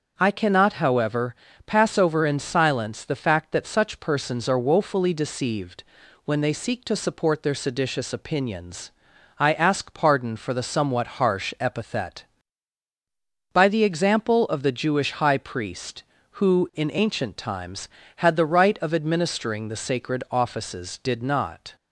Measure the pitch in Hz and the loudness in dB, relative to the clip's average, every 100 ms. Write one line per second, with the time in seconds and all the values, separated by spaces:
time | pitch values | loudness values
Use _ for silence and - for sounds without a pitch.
0 | _ _ 190 - 220 190 202 - 151 123 | _ _ 0 2 2 4 4 4 2 2
1 | 110 117 123 - - - - 214 220 - | 0 -2 -4 -8 -20 -20 -2 2 2 4
2 | 175 156 151 143 - 175 160 131 110 107 | 2 2 0 -2 0 2 2 2 -4 -10
3 | - 139 170 156 _ 156 - 220 214 - | -8 -2 2 0 _ -4 0 -2 -2 -4
4 | - 143 - 123 113 131 123 175 196 196 | -2 -2 -2 -4 0 0 2 2 2 -2
5 | 180 156 151 - 131 107 90 - _ _ | 0 -2 -4 -2 -4 -4 -8 -16 _ _
6 | - _ - 147 147 147 - 247 - 208 | -20 _ -4 0 0 -2 -4 -6 -4 -2
7 | - - 160 151 147 139 143 123 131 - | -2 -2 -2 0 -2 -2 -4 -2 -4 -4
8 | - 123 - 156 127 90 87 90 - _ | -6 -8 -6 -4 -4 -8 -12 -14 -16 _
9 | _ _ _ _ 147 156 170 196 - - | _ _ _ _ 0 4 2 2 -8 0
10 | 160 139 123 110 - 123 120 160 143 123 | 2 2 0 -6 -4 -4 -2 -2 0 0
11 | 117 - 123 98 - - 127 - - 113 | -4 0 0 0 -6 -4 -4 -4 -6 -6
12 | 87 - _ _ _ _ _ _ _ _ | -6 -12 _ _ _ _ _ _ _ _
13 | _ _ _ _ _ 180 196 220 208 156 | _ _ _ _ _ 4 6 6 2 2
14 | 196 214 - 233 226 151 139 120 156 147 | 2 2 2 2 2 0 0 0 0 0
15 | 131 - 151 139 - 135 104 87 - - | 0 0 2 2 -2 -6 -6 -8 -14 -16
16 | _ _ _ - 196 180 180 - 151 170 | _ _ _ 0 4 4 2 -2 -2 0
17 | 214 - 120 - - 95 90 98 - - | 0 -2 -6 -6 -8 -8 -8 -12 -14 -20
18 | - - 170 165 156 175 196 208 160 165 | -20 0 2 2 2 4 4 2 -2 -2
19 | 151 165 170 - 117 107 110 107 - 127 | 0 0 0 -4 -6 -6 -6 -8 -4 -4
20 | - 127 - 127 120 117 - 92 90 - | -2 -6 -2 -2 -2 -4 -10 -10 -12 -6
21 | 131 117 127 143 90 85 - - _ | -4 -2 -2 -2 -2 -8 -20 -20 _